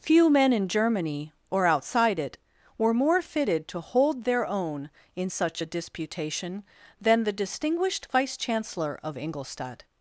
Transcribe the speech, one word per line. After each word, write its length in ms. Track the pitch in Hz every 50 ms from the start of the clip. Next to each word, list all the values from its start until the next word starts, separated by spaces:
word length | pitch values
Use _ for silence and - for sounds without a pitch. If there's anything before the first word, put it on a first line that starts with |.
Few 300 | - - 311 330 339 320
men 200 | 285 277 269 262
in 160 | 247 214 196
Germany, 680 | 180 - 214 220 233 226 196 165 156 147 143 147 151 _ _ _ _
or 160 | 185 190 185
outside 500 | 175 160 139 - - - 240 233 226 196
it, 220 | 165 143 127 - _ _ _ _ _ _ _ _
were 180 | - 220 226 233
more 280 | 240 269 302 339 370
fitted 460 | 339 - - 302 285 220 170 160 160
to 120 | - - 175
hold 440 | 165 - - 247 277 302 302 254 214
their 240 | 247 247 247 208
own 420 | - 202 196 180 160 147 143 139 143 _ _ _ _ _
in 140 | 185 185
such 340 | 185 - - 185 165 - -
a 60 | 165
disputation 960 | 156 - 170 165 - - - 156 156 - - 156 156 - - - 175 180 202 202 _ _ _ - - _ _
than 240 | - 220 226 233 220
the 80 | 208
distinguished 760 | 202 196 202 180 - - - 302 330 339 370 381 359 - - -
Vice 240 | - 254 269 - -
Chancellor 600 | - - - 226 220 220 - - 175 160 147 139 -
of 140 | - 156 147
Ingolstadt. 680 | 127 131 160 156 147 135 - - - 135 127 120 - - _ _ _